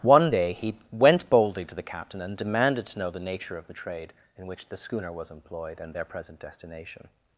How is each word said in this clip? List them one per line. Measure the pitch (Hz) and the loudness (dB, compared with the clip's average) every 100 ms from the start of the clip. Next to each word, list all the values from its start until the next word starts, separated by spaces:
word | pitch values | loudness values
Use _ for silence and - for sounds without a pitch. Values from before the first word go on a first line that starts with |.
One | 120 143 165 | 8 8 8
day | 104 87 | 2 0
he | - 110 104 _ | -2 -6 -6 _
went | 113 135 180 - | 6 8 8 6
boldly | 123 104 95 | 6 6 0
to | 85 | -8
the | 87 | -10
captain | - 85 - 98 | -10 -12 -10 -10
and | 90 101 | -8 -6
demanded | 104 110 131 131 98 | -2 2 2 0 -6
to | 107 | -6
know | 92 | -6
the | 87 | -6
nature | 92 92 - 85 | -8 -8 -10 -12
of | 80 | -12
the | |
trade | 87 - 85 80 _ _ - | -14 -10 -10 -12 _ _ -16
in | 92 | -12
which | 92 - | -12 -12
the | 98 | -14
schooner | - 113 90 | -8 -8 -8
was | 85 80 | -10 -12
employed | 78 - 85 80 78 | -16 -14 -10 -10 -12
and | 82 | -12
their | 85 | -10
present | 82 90 82 80 | -8 -10 -14 -16
destination. | 78 - 85 82 82 - - _ _ | -18 -16 -16 -16 -16 -20 -20 _ _